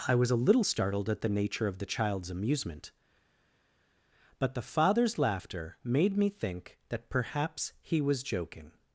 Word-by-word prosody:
"I 130 - +5
was 125 0 +4
a 120 -1 +3
little 220 - +6
startled 100 - +1
at 110 - -1
the 110 - +1
nature 105 +2 0
of 95 -2 -4
the 100 - -5
child's 95 -4 -2
amusement, 95 - -3 1.5
but 130 0 -1
the 120 - -3
father's 210 - +3
laughter 95 -5 -2
made 155 +12 +2
me 205 0 +4
think 90 - -7
that 115 0 -6
perhaps 145 +5 -2
he 160 - 0
was 140 -3 +1
joking. 85 - -6
120 Hz, 160 wpm, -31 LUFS, 95-145 Hz, 1.5 s, little